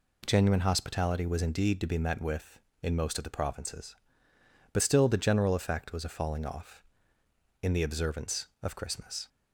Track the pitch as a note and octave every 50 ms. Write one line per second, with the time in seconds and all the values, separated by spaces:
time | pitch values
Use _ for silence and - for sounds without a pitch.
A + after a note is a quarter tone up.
0 | _ _ _ _ - - - G2+ G2 G2+ G2 F2+ F2+ F#2+ F2+ - - - - G2
1 | F2+ F2 F2 F2 F2 E2+ E2+ E2+ F2 E2 D#2+ G2 G2 G#2 G2+ F#2 - D#2 E2+ E2
2 | D#2+ E2 E2 - D#2+ D#2 D2+ D#2 - - - - _ _ _ _ - F2 E2+ E2
3 | D#2+ D2+ - - D2 - - - D2+ C#2+ - - - - - - - - - _
4 | _ _ _ _ _ _ _ _ _ _ _ _ _ _ _ G2+ - - - C#3
5 | C3+ B2+ A2+ G2 - G#2+ G#2 G#2 G2+ G2 F#2 F2 - - E2 D#2 - - - E2
6 | D#2 D#2+ - - E2 D#2+ D2+ D2+ D#2 C2+ - - - - - - _ _ _ _
7 | _ _ _ _ _ _ _ _ _ _ _ _ - F#2 F2 F2 E2 D2 D2+ D#2
8 | E2 D#2+ D2+ - - - - - - _ _ _ - E2+ - - - - - -
9 | - - - - - - _ _ _ _